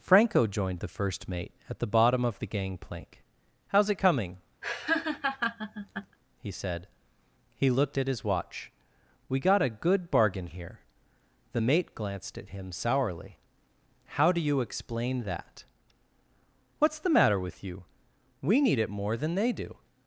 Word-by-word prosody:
Franco 200 - +6
joined 95 -3 -3
the - - -5
first 100 -2 -4
mate 90 -2 -5 0.2
at - - -7
the - - -1
bottom 120 +3 +5
of 115 -4 -2
the 115 - -5
gangplank. 95 -2 -7 0.4
"How's 205 +1 +5
it 205 - +2
coming?" 115 - +2 2.0
he 105 -6 -7
said. 90 0 -5 0.7
He 135 - +4
looked 135 +2 +1
at 135 0 +1
his 130 -3 -2
watch. 100 -5 -3 0.6
"We 135 +1 0
got 190 +4 +5
a 130 - +3
good 175 - 0
bargain 100 - +3
here." 85 0 -11 0.7
The 115 - 0
mate 145 +10 +2
glanced 100 -3 -6
at - - -12
him 95 0 -9
sourly. 115 -1 -1 0.8
"How 160 +4 +6
do 170 -1 +1
you 145 -3 +1
explain 120 +1 -3
that?" 90 -4 -7 1.1
"What's 305 0 +2
the 360 - 0
matter 105 - +6
with 90 +1 -8
you? 95 0 -8 0.6
We 230 +9 +4
need 250 - +4
it 110 - +1
more 105 +2 -2
than 155 +7 -2
they 220 +6 +2
do." - - -8
115 Hz, 150 wpm, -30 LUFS, 95-160 Hz, 2.0 s, Franco